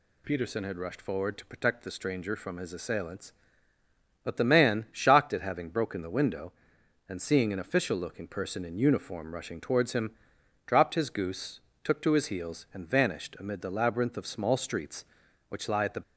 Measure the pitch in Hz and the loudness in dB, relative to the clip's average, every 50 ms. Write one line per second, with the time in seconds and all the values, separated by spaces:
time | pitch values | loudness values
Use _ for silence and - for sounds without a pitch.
0 | _ _ _ _ _ - 147 135 120 - - 110 98 98 95 87 90 90 - - | _ _ _ _ _ -4 -2 -2 -2 -4 -4 -6 -6 -4 -6 -4 -6 -6 -8 -8
1 | - - 98 95 95 104 104 - - _ - - - 120 - - - - - - | -6 -4 -2 0 0 -2 -4 -6 -14 _ -10 0 0 0 0 0 -12 -10 -10 -6
2 | - 95 92 92 85 95 107 - - 98 87 87 92 82 90 85 - - 117 104 | -4 -4 -4 -4 -4 -6 -6 -6 -6 -8 -8 -8 -8 -8 -10 -10 -4 -2 -2 -2
3 | 90 82 90 - - - _ _ _ _ _ _ _ _ _ _ _ _ _ _ | -2 -6 -10 -12 -16 -20 _ _ _ _ _ _ _ _ _ _ _ _ _ _
4 | _ _ _ _ _ 123 - - 120 120 147 165 151 117 104 110 110 - - - | _ _ _ _ _ -6 0 0 4 6 8 8 8 6 4 0 -4 -8 -10 2
5 | - 135 135 143 - - - 90 95 98 90 87 87 80 82 117 113 - - 92 | 8 8 8 8 8 4 -4 -4 -4 -4 -6 -6 -8 -4 0 0 0 0 -2 -8
6 | 80 82 90 127 147 131 - 73 78 90 _ _ _ _ _ _ _ _ _ _ | -6 -2 0 2 2 2 0 -2 -10 -12 _ _ _ _ _ _ _ _ _ _
7 | _ - 95 90 - - 147 139 117 107 98 92 92 - - 180 - - 113 90 | _ -10 -8 -8 0 2 4 4 4 2 -2 -4 -4 -2 -2 -2 0 0 -2 -2
8 | 87 85 - - 85 - - 101 95 - - 98 90 85 85 95 127 147 135 - | -2 -6 -8 -12 -14 -8 -6 -6 -6 -4 -4 -6 -6 -6 -2 2 4 4 4 4
9 | - - 95 85 78 80 85 85 80 - 85 80 - - 131 123 123 117 - 123 | 0 -6 -10 -10 -8 -8 -10 -10 -8 -10 -12 -12 -4 0 2 2 2 2 0 -2
10 | 110 107 - _ _ _ _ _ _ _ _ _ _ - 120 135 156 - - 170 | -4 -4 -8 _ _ _ _ _ _ _ _ _ _ 4 6 6 6 6 2 -4
11 | 151 123 _ 101 95 92 95 - - - - - _ _ _ _ _ - - - | -4 -2 _ -2 -2 -2 -4 -6 -10 -12 -12 -16 _ _ _ _ _ 0 0 2
12 | - 160 151 151 139 - 104 90 85 85 85 - - _ - 98 87 82 - 135 | 2 2 2 2 2 0 -4 -4 -4 -6 -8 -10 -14 _ -12 -12 -6 2 4 4
13 | 135 104 80 - - - - - 98 101 104 90 - 95 92 104 117 120 104 120 | 4 4 0 -6 -12 -14 -14 -10 -6 -6 -6 -6 -6 -6 -2 2 0 2 2 2
14 | 120 117 117 104 90 - - - 101 107 131 - - - - 92 76 - - - | -2 0 -2 -6 -8 -8 -6 -2 2 2 2 2 0 -4 -4 -4 -4 -6 -12 -12
15 | - _ _ _ _ _ _ _ _ _ - 101 - - 107 104 104 101 - 110 | -14 _ _ _ _ _ _ _ _ _ -10 -8 -4 -2 0 0 0 0 -2 -6
16 | - _ _ | -12 _ _